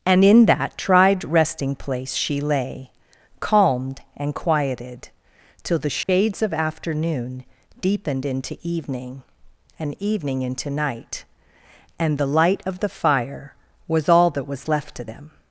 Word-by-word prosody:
And 185 Hz, +1 st, +6 dB
in 225 Hz, +4 st, +9 dB
that -, -, +2 dB
tried 190 Hz, +1 st, +5 dB
resting 155 Hz, -4 st, +1 dB
place 130 Hz, -1 st, -5 dB
she 140 Hz, +2 st, -1 dB
lay, 135 Hz, -3 st, -3 dB, 0.5 s
calmed 135 Hz, -11 st, +2 dB, 0.2 s
and 145 Hz, +1 st, -4 dB
quieted, 130 Hz, -6 st, -2 dB, 0.5 s
till 170 Hz, -, 0 dB
the 150 Hz, -, -3 dB
shades 195 Hz, +7 st, 0 dB
of 215 Hz, -5 st, 0 dB
afternoon 155 Hz, -5 st, -3 dB, 0.4 s
deepened 170 Hz, -9 st, -2 dB
into 130 Hz, -1 st, -4 dB
evening, 135 Hz, -6 st, -6 dB, 0.6 s
and 145 Hz, -3 st, -5 dB
evening 185 Hz, -11 st, -2 dB
into 130 Hz, +3 st, -4 dB
night, 140 Hz, -5 st, -4 dB, 0.7 s
and 155 Hz, -3 st, 0 dB
the 145 Hz, -1 st, 0 dB
light 160 Hz, +7 st, +3 dB
of 185 Hz, -1 st, -5 dB
the 205 Hz, -, -1 dB
fire 140 Hz, -2 st, -1 dB, 0.3 s
was 160 Hz, 0 st, 0 dB
all 175 Hz, 0 st, +7 dB
that 140 Hz, -1 st, -5 dB
was 140 Hz, 0 st, -8 dB
left 150 Hz, -1 st, -2 dB
to 120 Hz, -, -8 dB
them. 135 Hz, +7 st, -14 dB
150 Hz, 140 wpm, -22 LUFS, 135-170 Hz, 0.7 s, in